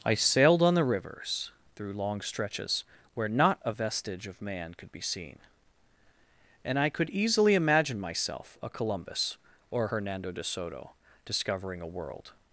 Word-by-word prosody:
I 110 - +3
sailed 155 +10 +7
on 175 0 +7
the 170 -2 +5
rivers 120 - -3 0.2
through 100 -1 -8
long 100 0 -4
stretches - - -2 0.3
where 110 -1 -2
not 150 - +4
a 115 - -1
vestige 105 -3 -4
of 95 - -14
man 90 -5 -7
could - - -17
be - - -15
seen, - - -5 1.2
and 130 +2 -1
I 145 +2 +4
could 165 +1 -2
easily 210 +2 +5
imagine 155 - +4
myself 85 -4 -4
a - - -6
Columbus - - -3 0.3
or 115 -3 -1
Hernando 100 -4 -5
de - - -8
Soto - - -6 0.3
discovering 95 -2 -3
a 85 - -9
world. 90 +2 -11
110 Hz, 155 wpm, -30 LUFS, 95-155 Hz, 1.2 s, sailed